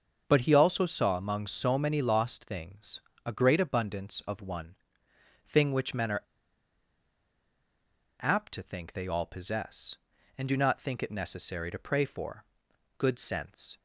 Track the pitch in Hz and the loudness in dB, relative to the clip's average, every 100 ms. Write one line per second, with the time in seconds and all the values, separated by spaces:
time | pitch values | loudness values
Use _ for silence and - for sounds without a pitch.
0 | _ _ _ 143 123 147 175 - 180 - | _ _ _ 4 8 8 8 4 -2 2
1 | 104 90 98 104 101 - 127 135 151 151 | 0 0 -2 -4 -2 0 2 2 0 0
2 | 123 110 113 - - 92 82 101 - - | 2 2 2 -4 -6 -8 -8 -6 -4 -4
3 | _ _ - 107 127 160 175 120 107 98 | _ _ -10 4 4 4 2 0 -2 -6
4 | 95 - - 101 95 87 85 92 _ _ | -6 -8 -6 -8 -6 -6 -8 -18 _ _
5 | _ _ _ _ _ 151 143 131 - 123 | _ _ _ _ _ 2 2 0 -2 -4
6 | 113 104 _ _ _ _ _ _ _ _ | -2 -4 _ _ _ _ _ _ _ _
7 | _ _ _ _ _ _ _ _ _ _ | _ _ _ _ _ _ _ _ _ _
8 | _ _ 127 202 - - - 92 85 - | _ _ -2 -2 -4 -12 -10 -10 -8 -6
9 | 92 85 82 95 87 107 95 - - - | -2 -2 -4 -6 -4 -4 -4 -6 -6 -6
10 | _ _ _ - 131 135 135 - - 123 | _ _ _ -8 -2 2 2 0 -4 -4
11 | 120 104 87 87 - 87 85 98 - 143 | -4 -4 -6 -6 -6 -4 -6 -8 -2 -2
12 | 139 - 78 - _ _ _ _ _ _ | -2 -4 -8 -10 _ _ _ _ _ _
13 | 131 123 - 90 71 - - - | 0 2 0 0 -6 -8 -10 -8